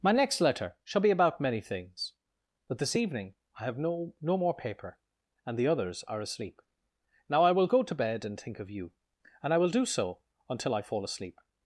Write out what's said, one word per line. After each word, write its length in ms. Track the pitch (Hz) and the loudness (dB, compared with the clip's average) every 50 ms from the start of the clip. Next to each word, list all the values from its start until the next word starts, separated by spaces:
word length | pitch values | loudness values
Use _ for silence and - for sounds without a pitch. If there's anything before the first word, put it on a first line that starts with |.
| - | 4
My 80 | 190 | 4
next 300 | 214 254 277 262 - - | 6 6 4 2 2 2
letter 360 | 175 143 123 - 98 90 - _ _ | 4 2 2 2 -4 -8 -8 _ _
shall 180 | - - 208 | -2 0 2
be 100 | 190 208 | 4 4
about 280 | 196 175 180 160 - - | 6 6 4 4 4 0
many 220 | 143 131 117 110 | -2 0 0 -2
things; 520 | - - 101 92 90 92 _ - - - _ _ _ _ _ _ _ _ _ _ _ | -4 -6 -8 -8 -8 -12 _ -10 -10 -10 _ _ _ _ _ _ _ _ _ _ _
but 120 | _ 131 - | _ -6 -4
this 160 | 143 - - | -4 -2 0
evening 400 | 233 233 196 143 110 98 95 95 _ _ _ _ - | 0 0 0 -2 -6 -8 -8 _ _ _ _ _ -8
I 60 | 107 | -8
have 120 | 127 113 | -6 -4
no 380 | 131 156 170 170 170 170 165 - _ | -2 -2 -2 -2 -4 -6 -8 -10 _
no 160 | 151 160 185 | -2 0 0
more 200 | 190 175 175 170 | 2 2 0 -2
paper, 420 | - - 117 101 - - 92 - _ _ _ _ _ _ _ _ _ _ | -2 -6 -8 -8 -8 -12 -16 -16 _ _ _ _ _ _ _ _ _ _
and 140 | 123 120 117 | -6 -2 0
the 80 | 123 | 2
others 360 | 147 165 139 98 90 90 - - | 2 2 2 0 -4 -6 -8 -8
are 140 | - 110 107 | -8 -6 -6
asleep. 400 | 107 - - - 113 90 - - _ _ _ _ _ _ _ _ _ _ _ _ _ _ | -6 -8 -8 -8 -10 -12 -12 -18 _ _ _ _ _ _ _ _ _ _ _ _ _ _
Now 140 | 143 151 175 | 4 6 6
I 80 | 175 | 6
will 160 | 180 185 185 | 6 4 4
go 160 | 180 240 262 254 | 4 4 2 2
to 100 | - 175 | 0 -2
bed 320 | 139 120 110 113 110 - | -2 0 -2 -2 -4 -4
and 140 | 107 104 - | -8 -8 -8
think 180 | - 123 104 | -10 -12 -10
of 140 | - 104 95 | -10 -10 -8
you, 220 | 101 101 90 85 _ _ _ _ _ _ _ - _ _ - | -8 -8 -8 -8 _ _ _ _ _ _ _ -20 _ _ -2
and 100 | 143 160 | 0 2
I 60 | 170 | 4
will 100 | 180 175 | 2 2
do 160 | 165 247 262 | 2 0 0
so 360 | - - - 104 90 87 _ _ _ _ _ _ - | 0 0 -2 -2 -2 -4 _ _ _ _ _ _ -8
until 240 | 127 113 - 139 113 | -8 -4 -2 -2 -2
I 80 | 104 | -2
fall 240 | 104 - - 104 98 | -2 -2 -4 -4 -4
asleep. 340 | 95 - - 101 90 - _ _ _ _ _ _ | -4 -8 -8 -10 -12 -12 _ _ _ _ _ _